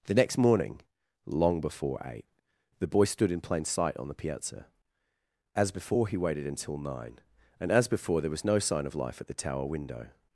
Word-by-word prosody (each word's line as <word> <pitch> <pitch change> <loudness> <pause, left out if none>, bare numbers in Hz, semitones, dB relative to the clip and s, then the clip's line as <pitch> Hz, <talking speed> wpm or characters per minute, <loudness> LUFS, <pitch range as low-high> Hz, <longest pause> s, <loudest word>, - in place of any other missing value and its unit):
"The - - 0
next 130 +1 +5
morning, 120 -5 +4 0.4
long 85 +2 +3
before 70 -3 -4
eight, - - -11 0.5
the - - -1
boy 100 0 +6
stood 105 -1 +2
in 85 -1 -2
plain 80 -2 -2
sight - - +1
on 65 - -8
the 70 - -8
piazza. - - -7 0.9
As 100 -1 +3
before 95 +5 0
he 100 - -3
waited 80 -5 -1
until 70 +1 -5
nine; 70 -3 -9 0.4
and - - -2
as 120 +2 +7
before 90 -8 0
there 80 - -2
was 80 0 -4
no 105 0 +4
sign 100 -8 +1
of 70 - -8
life 65 0 -5
at - - -10
the - - -8
tower 65 0 -3
window. 75 0 -7
80 Hz, 195 wpm, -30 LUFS, 70-100 Hz, 0.9 s, as